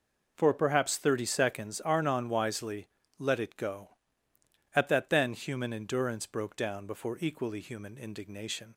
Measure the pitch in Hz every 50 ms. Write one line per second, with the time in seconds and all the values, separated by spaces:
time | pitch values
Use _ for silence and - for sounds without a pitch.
0 | _ _ _ _ _ _ _ - 165 151 135 - 156 139 147 143 135 - - -
1 | - 147 135 123 120 - - - 135 123 - - 107 104 107 - - 160 156 160
2 | 156 147 131 123 120 120 117 113 110 110 104 - 120 110 104 104 95 _ _ _
3 | _ _ _ - 131 135 131 120 110 - - - 120 101 98 101 101 - _ _
4 | _ _ _ _ _ _ _ _ _ _ _ _ _ _ - 143 143 - 156 131
5 | - _ 170 156 135 120 113 - - - 139 127 123 120 117 110 107 101 127 127
6 | 131 123 113 107 - - - 117 107 101 - - 120 104 101 101 101 98 107 -
7 | - 117 117 - 170 156 151 - 127 117 107 104 92 - 123 107 104 101 110 139
8 | 123 110 107 110 98 95 101 101 110 107 - - 110 110 113